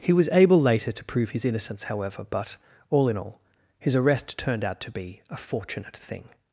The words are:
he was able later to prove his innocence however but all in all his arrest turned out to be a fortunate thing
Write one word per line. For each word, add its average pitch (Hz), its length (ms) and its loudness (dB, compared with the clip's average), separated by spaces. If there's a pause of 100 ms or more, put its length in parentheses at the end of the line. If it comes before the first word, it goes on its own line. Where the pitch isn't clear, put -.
he 180 100 2
was 175 180 4
able 185 280 8
later 123 320 2
to - 120 -10
prove 120 260 -2
his 120 160 -4
innocence 113 380 -4
however 104 440 -6
but - 300 -6 (320)
all 139 180 4
in 107 120 0
all 104 240 -12 (360)
his 131 180 0
arrest 131 440 2
turned 113 240 -4
out 95 180 -4
to 110 120 -12
be 95 360 -12
a 156 80 -12
fortunate - 600 -10
thing - 320 -14 (240)